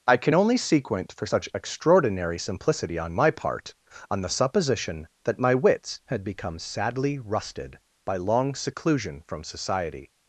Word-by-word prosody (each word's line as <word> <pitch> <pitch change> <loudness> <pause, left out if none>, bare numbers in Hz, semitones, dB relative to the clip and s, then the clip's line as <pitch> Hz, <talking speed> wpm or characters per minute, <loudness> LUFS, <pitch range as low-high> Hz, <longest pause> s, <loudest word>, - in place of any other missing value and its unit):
I 125 0 +9
can 150 +5 +3
only 205 +8 +6
sequent 150 - +1
for - - -7
such - - 0
extraordinary 95 - +3
simplicity 95 - -2
on 85 0 -6
my - - +5
part - - -6 0.4
on 100 -2 -2
the 90 - -4
supposition 80 -1 0 0.2
that 115 - -1
my 125 0 +5
wits 130 - +2
had 95 - -4
become 90 -5 -7
sadly 130 +9 -2
rusted 105 -5 -6 0.3
by 95 - -2
long 120 +9 +1
seclusion 120 - -2
from - - -10
society. - - -5
115 Hz, 150 wpm, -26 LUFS, 90-140 Hz, 0.4 s, I